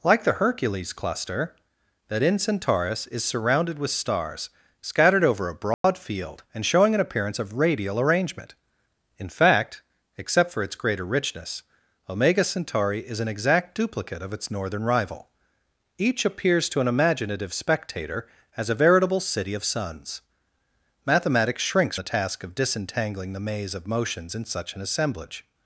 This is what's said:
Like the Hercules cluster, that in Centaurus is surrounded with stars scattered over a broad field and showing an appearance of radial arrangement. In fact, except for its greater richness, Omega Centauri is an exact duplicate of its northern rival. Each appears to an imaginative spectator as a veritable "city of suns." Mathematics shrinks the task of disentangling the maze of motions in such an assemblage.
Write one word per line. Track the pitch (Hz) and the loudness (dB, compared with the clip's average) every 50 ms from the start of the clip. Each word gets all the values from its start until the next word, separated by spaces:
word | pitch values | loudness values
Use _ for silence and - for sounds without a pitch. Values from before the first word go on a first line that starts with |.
| - | 6
Like | 165 214 233 - | 6 4 6 6
the | 160 113 | 0 2
Hercules | - 196 233 247 - 131 113 98 95 90 - - | 4 2 2 2 0 -2 -2 0 -2 -6 -8 -8
cluster, | - - 90 82 - - - 92 107 156 175 _ _ _ _ _ _ _ _ _ _ _ | -4 -4 -4 -4 -4 -6 -6 -4 -4 -4 -4 _ _ _ _ _ _ _ _ _ _ _
that | _ 107 110 131 | _ 0 2 2
in | 170 202 196 | 2 2 2
Centaurus | - - 104 95 - - 110 90 87 90 110 - - | 0 -2 -2 -2 0 2 2 2 2 0 -2 -4 -6
is | - 120 117 - | -8 -8 -6 -4
surrounded | - - 120 110 117 131 151 170 170 160 | -4 -4 0 2 2 2 2 2 -2 -4
with | 147 143 135 | -4 -4 -4
stars | - - - - 107 90 82 78 - - - - _ _ _ _ _ _ | -4 -4 -2 -2 -2 -2 -2 -4 -8 -10 -14 -14 _ _ _ _ _ _
scattered | - - - - 156 180 190 196 175 | -14 -4 2 6 6 6 6 6 4
over | 139 113 107 98 | 4 4 2 -2
a | 87 82 | -4 -4
broad | - - 104 113 _ - 190 185 | -4 -2 -2 -2 _ 2 0 0
field | - - - 107 95 87 78 - - _ _ - | 0 -6 -6 -4 -4 -4 -6 -8 -14 _ _ -8
and | 110 110 | -4 -2
showing | - - 175 202 220 220 | 2 4 6 6 6 4
an | 208 | 0
appearance | 190 - - - 202 - 101 | -2 0 -2 -2 -2 -2 -2
of | - 113 95 107 | -4 -6 -4 0
radial | 123 151 170 156 110 98 98 101 117 | 0 2 2 2 0 -2 -2 0 2
arrangement. | 131 147 165 185 190 160 - - 110 - - _ _ _ _ _ _ _ _ _ _ _ _ | 2 2 2 2 0 -2 -6 -10 -16 -18 -20 _ _ _ _ _ _ _ _ _ _ _ _
In | _ 101 90 | _ -12 -12
fact, | - - 160 185 151 104 - - - - _ _ _ _ _ _ _ | 2 6 6 6 6 6 2 -2 -10 -20 _ _ _ _ _ _ _
except | - - - - 175 170 175 | -14 -8 0 2 2 2 2
for | - 113 101 | 0 -4 -4
its | 95 - | -4 -4
greater | - - 113 104 95 92 | -2 -2 -2 0 0 -2
richness, | 90 117 139 127 - - 85 82 - - - _ _ _ _ _ _ _ _ _ - | -2 -2 -2 -2 -2 -8 -8 -12 -12 -14 -14 _ _ _ _ _ _ _ _ _ -8
Omega | 92 101 123 156 185 202 180 | 0 4 4 4 4 4 0
Centauri | - - 180 160 - - 113 101 101 101 110 | 0 -2 -6 -6 -2 0 0 0 0 -2 -4
is | 92 110 117 107 | -6 -6 -6 -4
an | 113 | -4
exact | 110 107 104 104 135 156 180 175 - _ | -4 -4 -2 2 2 2 2 2 -2 _
duplicate | - 226 220 - 110 92 - 92 87 95 | -4 -4 -2 -2 -8 -6 -6 -8 -8 -8
of | 95 104 | -8 -8
its | 104 - - | -8 -8 -6
northern | 107 101 95 95 101 104 110 | -4 -4 -4 -4 -4 -2 0
rival. | 117 123 123 104 85 78 - - _ _ _ _ _ _ _ _ _ _ _ _ _ _ - | 2 2 2 2 -2 -8 -14 -14 _ _ _ _ _ _ _ _ _ _ _ _ _ _ -2
Each | 190 247 247 - - | 0 0 0 0 -2
appears | 202 - - - 185 175 170 151 - | -2 -4 0 2 2 4 4 2 0
to | - 143 | 0 0
an | 127 | 2
imaginative | 123 120 127 151 170 160 127 117 101 104 95 101 92 - | 2 4 4 4 4 2 0 -2 -4 -4 -4 -4 -6 -8
spectator | - - - 160 - - - - - 78 73 80 113 - _ _ _ _ _ _ | -6 0 0 0 0 0 -10 -8 -8 -6 -4 -6 -8 -8 _ _ _ _ _ _
as | - 110 104 | -6 -2 -2
a | 113 | 2
veritable | 110 147 165 180 185 190 180 190 190 | 4 6 6 8 6 4 2 0 -2
"city | 185 - - 107 92 95 104 | -2 -2 -4 -4 -4 -4 -4
of | 104 - | -4 -4
suns." | - - 117 101 85 80 - - - - - _ _ _ _ _ _ _ _ _ _ _ _ _ _ _ _ _ | -4 -4 -4 -6 -6 -8 -12 -14 -14 -14 -16 _ _ _ _ _ _ _ _ _ _ _ _ _ _ _ _ _
Mathematics | 135 143 139 - 165 127 117 110 117 117 - | 2 2 2 2 4 4 4 4 2 0 -4
shrinks | - - - 190 170 143 - | -6 0 2 2 2 2 -2
the | - 92 | -6 -6
task | - - 107 95 95 - - - | -2 -2 -2 -2 -2 -6 -8 -12
of | 90 90 | -10 -2
disentangling | - 135 - - 113 98 92 - 123 110 107 101 98 92 95 | -2 -2 -2 -2 -4 -6 -4 -4 -4 -4 -4 -4 -6 -8 -8
the | 95 98 | -6 -6
maze | 104 107 107 104 101 95 98 | -4 -4 -4 -4 -6 -6 -8
of | 92 82 | -8 -6
motions | 101 113 120 117 110 - - 85 85 - | -4 -2 -2 -2 -2 -6 -8 -10 -10 -8
in | 113 113 | -10 -8
such | - - 90 85 - - | -6 -6 -8 -8 -8 -10
an | 98 | -10
assemblage. | 98 - - - 156 147 117 95 - - - - _ _ _ _ _ | -8 -6 -2 -2 -2 -2 -2 -6 -10 -12 -14 -18 _ _ _ _ _